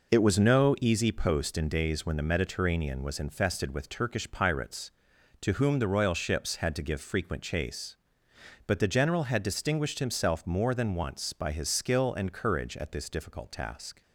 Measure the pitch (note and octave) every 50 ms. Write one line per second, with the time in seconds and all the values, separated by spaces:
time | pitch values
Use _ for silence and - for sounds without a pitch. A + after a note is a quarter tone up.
0 | _ _ A2+ A#2 G#2 G#2+ F2+ G2+ G2+ A2+ B2+ C3+ C#3 C#3 C#3 - - A2+ A2+ G#2
1 | A#2 A2 G#2 - - F#2 D#2+ C#2+ C#2 - - E2+ D#2 D2+ D#2+ D#2+ D#2+ D#2+ D#2+ D2+
2 | - E2 D#2+ D2+ D2 D#2 E2+ F2 F#2+ - - - F#2 F2+ E2+ E2 D#2 C#2 C2 C2
3 | C2+ C#2+ C#2 - D2+ D2 - - G2+ F2+ - - - C#2 C#2 D2 - - - -
4 | A#2+ A#2 - A2+ - - - - G2 F2+ D#2+ C2+ A1+ - - - - - _ _
5 | _ _ _ _ _ _ _ _ - G#2+ F#2+ - C#3 C#3+ C#3+ C3+ A#2 F#2 G2 G#2
6 | G#2 F#2+ E2+ - - - G2 C#2 - - - - - E2 D2+ - D2 D#2+ D2+ C#2
7 | - - - F#2+ E2 - D2+ - - - - F2 C2+ A1+ - - - - - _
8 | _ _ _ _ _ _ _ - - - - _ - - G#2 - G#2+ F#2+ - B2+
9 | C#3 D#3+ F3 F3 D3 A#2+ C3 G#2+ G2+ G#2+ - - - D3+ D3+ D#3 D3 C#3+ - -
10 | C#3 A#2+ - - - F2+ E2 - - F2 E2+ F#2+ A2 B2+ B2+ A#2+ A#2+ G#2+ F#2 E2+
11 | E2 C2+ - - - - - _ - D#2 D2+ D2 C#2+ - - - - - B2 B2+
12 | C3 B2 - - F#2+ F#2 - - - A#2 F#2 C2+ B1 B1 - - D2 - - D2
13 | - - - D#2+ - - - - A#1 - - - C2 A1 A1 - - - - -
14 | _ _